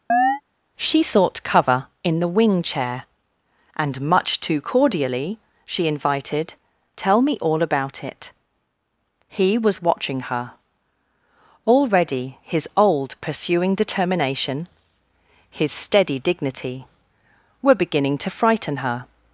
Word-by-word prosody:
She 320 0 +4
sought 205 - +3
cover 135 -8 +3 0.2
in 165 -3 0
the 175 0 0
wing 205 -1 +3
chair 125 -6 -3 0.7
and 140 -4 -3
much 170 +6 +2
too 155 -4 0
cordially 175 - 0 0.3
she 175 -3 -1
invited: 150 +1 -2 0.4
"Tell 200 +4 +3
me 280 -3 +1
all 160 +1 0
about 140 -4 -2
it." - - -9 1.0
He 195 +3 +1
was 210 -6 0
watching 140 -6 -1
her. 120 -1 -6 1.1
Already 175 - +2
his 160 -3 -3
old 165 -11 +3
pursuing 175 +4 +1
determination, 175 -7 -1 0.8
his - - -2
steady 180 -10 +3
dignity, 130 -4 -4 0.8
were 270 -5 +6
beginning 145 -5 0
to 190 - -4
frighten 215 -11 +1
her. 125 -1 -4
165 Hz, 110 wpm, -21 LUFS, 135-195 Hz, 1.1 s, were